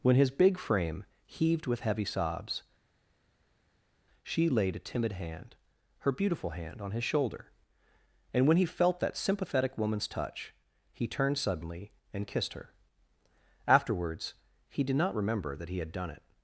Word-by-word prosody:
When 125 0 +6
his 135 0 +6
big 185 +7 +6
frame 90 - -1 0.2
heaved 160 -2 +1
with 120 -1 0
heavy 105 -1 0
sobs, - - -2 1.6
she 165 0 +2
laid 95 - +2
a - - -7
timid 115 -4 -2
hand 85 -3 -9 0.5
her 140 - +4
beautiful 170 - -1
hand 80 +6 -9
on 100 -1 -6
his 115 +2 -2
shoulder; 140 -3 0 0.8
and 130 +3 +5
when 160 - +8
he 185 - +6
felt 180 +1 +2
that - - -1
sympathetic 140 -10 0
woman's 110 -1 0
touch, - - -6 0.4
he 120 - -2
turned 135 +3 +1
suddenly 90 - -3 0.2
and 100 +1 -3
kissed - - -2
her. - - -13 1.0
Afterwards 85 -2 +3 0.3
he - - -1
did 135 0 0
not 175 +6 +2
remember 100 -9 -1
that 85 +2 -9
he 90 +1 -4
had 80 -2 -5
done 90 -1 -4
it. - - -16
115 Hz, 155 wpm, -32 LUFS, 90-140 Hz, 1.6 s, when